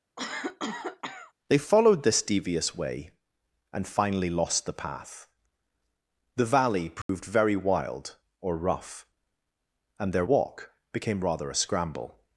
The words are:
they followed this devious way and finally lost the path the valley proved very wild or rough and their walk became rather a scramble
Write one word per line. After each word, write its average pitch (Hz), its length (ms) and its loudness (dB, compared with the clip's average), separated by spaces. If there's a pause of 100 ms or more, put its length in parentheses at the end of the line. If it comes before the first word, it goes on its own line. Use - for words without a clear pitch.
(1500)
they 143 80 6
followed 208 460 6
this - 180 4
devious 87 540 0
way 73 360 -6 (600)
and 98 160 -4
finally 98 420 0
lost 85 360 0
the - 80 -6
path - 540 -12 (1080)
the 123 100 2
valley 113 440 2
proved - 360 -6
very 107 300 4
wild 85 640 -2 (240)
or 87 160 -2
rough 82 480 -4 (920)
and 95 140 -2
their 90 120 2
walk - 500 0 (200)
became 101 300 -4
rather 80 280 -2
a 67 40 -10
scramble 80 640 -4 (180)